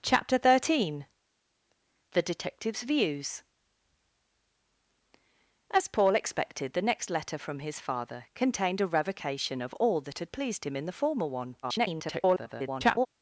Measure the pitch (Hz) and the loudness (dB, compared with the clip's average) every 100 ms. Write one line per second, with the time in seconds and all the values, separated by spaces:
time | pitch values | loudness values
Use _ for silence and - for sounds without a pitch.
0 | - 254 - 254 254 262 - 311 180 147 | 4 2 4 4 6 6 4 2 2 -4
1 | - _ _ _ _ _ _ _ _ _ | -10 _ _ _ _ _ _ _ _ _
2 | _ 180 170 170 - _ 220 208 240 302 | _ 0 0 -4 -6 _ -6 -6 -2 2
3 | 185 143 143 - _ _ _ _ _ _ | 2 0 -8 -10 _ _ _ _ _ _
4 | _ _ _ _ _ _ _ _ _ _ | _ _ _ _ _ _ _ _ _ _
5 | _ _ _ _ _ _ _ 381 - - | _ _ _ _ _ _ _ 0 2 4
6 | 196 190 - - - - 135 180 214 - | 4 4 0 -4 -6 -6 -4 0 0 -2
7 | - 165 - 156 - 143 151 147 - 127 | -2 -4 -4 -8 -6 -8 -8 -8 -4 -4
8 | 120 123 - - 262 - 185 190 190 160 | -4 -10 -14 -2 0 2 -2 0 2 2
9 | 151 - 147 139 - 131 123 - 233 165 | 2 -4 -4 -4 -4 -4 -6 0 2 2
10 | 139 - 170 - 277 208 151 139 156 - | -2 -8 -8 -4 -4 -4 -4 -4 -6 -2
11 | 294 285 156 127 123 123 127 214 247 160 | 0 0 -2 -2 -6 -8 -4 -2 -2 -2
12 | 156 - 185 185 117 117 131 131 233 - | -6 2 2 2 0 -6 -6 2 2 2
13 | 165 _ | -2 _